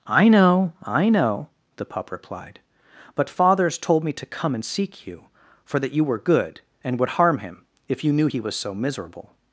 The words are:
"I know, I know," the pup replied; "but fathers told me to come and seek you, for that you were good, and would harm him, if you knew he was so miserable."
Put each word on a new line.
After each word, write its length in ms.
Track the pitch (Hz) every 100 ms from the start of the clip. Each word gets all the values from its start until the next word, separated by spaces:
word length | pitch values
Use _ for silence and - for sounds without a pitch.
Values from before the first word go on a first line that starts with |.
| -
"I 200 | 117 220
know, 440 | 220 185 180 185 -
I 260 | - 113 208
know," 400 | 214 120 104 147 _ _
the 100 | -
pup 260 | 104 101 -
replied; 480 | 90 - 90 - - _ _ _ - -
"but 140 | - 139
fathers 480 | - 185 190 175 -
told 260 | - 160
me 80 | 156
to 120 | 139
come 300 | - - 160
and 100 | 117
seek 400 | - - - -
you, 200 | - 82 _ _ _ _
for 160 | _ 139
that 120 | 135
you 120 | 147
were 140 | 151 110
good, 440 | - 147 85 - _ _
and 160 | 131 123
would 100 | 123
harm 300 | - 175 143
him, 260 | 98 85 _ _ _
if 160 | 131
you 80 | 156
knew 160 | 147
he 160 | 151 123
was 140 | 107
so 180 | - 104
miserable." 600 | 98 131 - 85 85 - _ _